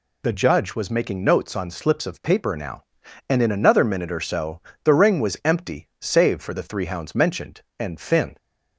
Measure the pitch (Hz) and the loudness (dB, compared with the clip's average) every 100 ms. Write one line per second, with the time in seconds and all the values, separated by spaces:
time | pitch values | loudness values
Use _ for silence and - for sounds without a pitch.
0 | _ _ 123 92 127 175 92 117 92 117 | _ _ -4 2 2 2 0 -6 -4 -4
1 | 123 95 104 170 - 104 90 - 156 151 | -4 -2 2 0 0 -8 -8 -4 -2 -2
2 | 95 - - 208 120 78 71 52 _ _ | -4 -8 -2 0 0 -6 -8 -12 _ _
3 | - - - 127 113 101 147 233 120 95 | -20 -20 -2 2 2 4 4 4 2 -2
4 | 85 85 - 87 78 80 - _ - 147 | -4 -6 -4 -4 -6 -10 -18 _ 2 6
5 | 214 180 107 - 156 170 - 73 - _ | 4 4 -2 -2 -2 -2 -4 -12 -12 _
6 | - 165 170 85 - 92 - 104 85 90 | 0 2 2 0 -6 -10 -6 -6 -4 -6
7 | 80 117 170 - - - _ _ 104 82 | -6 0 0 -2 -12 -16 _ _ -8 -8
8 | - 165 78 - _ _ _ | -2 0 0 -10 _ _ _